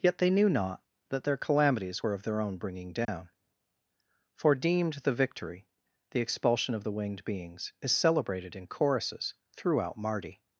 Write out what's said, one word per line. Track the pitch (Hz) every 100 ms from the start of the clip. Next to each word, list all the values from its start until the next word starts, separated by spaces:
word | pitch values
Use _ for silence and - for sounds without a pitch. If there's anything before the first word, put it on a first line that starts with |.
Yet | 180 -
they | 180
knew | 190 208
not, | 135 95 95 _ _ _
that | 131
their | 147 139
calamities | - 147 147 117 95 90
were | 110
of | 101
their | 110 107
own | 107 92
bringing | 101 92 90
down. | 87 117 87 85 _ _ _ _ _ _ _ _ _ _
For | _ 156
deemed | 135 165 180 170
the | 143 -
victory, | 120 135 - 85 90 _ _ _ _ _
the | 123
expulsion | 117 - 123 117 -
of | 113
the | 104
winged | 104 104 98
beings | - 98 85 87 - _
is | 131 -
celebrated | 165 165 113 92 90
in | 95 92
choruses, | - 143 131 - - - - _ -
throughout | 185 143 87 -
Mardi. | 107 107 87 92 _